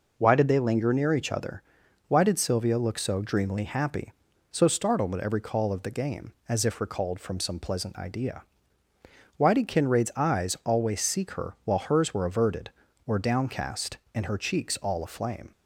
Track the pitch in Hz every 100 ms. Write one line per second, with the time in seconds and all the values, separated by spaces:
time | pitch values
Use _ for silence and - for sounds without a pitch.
0 | _ _ 113 135 139 139 120 113 117 131
1 | 147 160 - - - - _ _ _ _
2 | _ 143 196 175 - 120 117 117 117 -
3 | - 98 104 104 98 98 107 127 143 -
4 | - _ _ _ _ - 170 - 202 233
5 | 98 90 104 107 - 113 107 98 98 -
6 | 139 107 - _ - 117 113 - 104 -
7 | 90 90 - 92 - 87 - 92 98 95
8 | 92 104 127 - _ _ _ _ _ _
9 | - - _ _ 147 233 226 165 139 123
10 | 117 - 156 104 92 - - 117 113 104
11 | - - 185 - - - - 95 - 151
12 | 160 101 90 104 113 80 - _ _ _
13 | - 107 117 123 131 - 67 - - -
14 | _ 113 90 104 - 180 127 - 101 87
15 | 80 - 113 110 - _